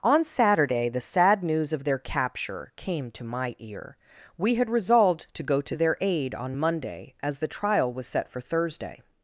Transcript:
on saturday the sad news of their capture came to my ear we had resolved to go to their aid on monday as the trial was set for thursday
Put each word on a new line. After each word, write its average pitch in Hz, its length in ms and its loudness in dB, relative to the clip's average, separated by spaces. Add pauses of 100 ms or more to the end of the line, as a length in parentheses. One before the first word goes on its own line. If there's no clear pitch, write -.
on 294 200 4
saturday 147 640 2
the 120 100 -2
sad 190 440 4
news 156 300 0
of 139 100 -4
their 139 160 0
capture 101 760 -4
came 147 360 -6
to - 120 -12
my 123 360 -6
ear 104 380 -14 (380)
we 220 200 0
had 233 120 0
resolved 220 680 2
to - 80 -6
go 139 180 2
to - 160 -4
their 160 240 2
aid 160 320 0
on 131 240 -6
monday 135 640 -4
as 143 160 -4
the 156 100 -2
trial 170 440 0
was 123 140 -6
set - 200 -2
for - 140 -8
thursday 165 600 -4 (220)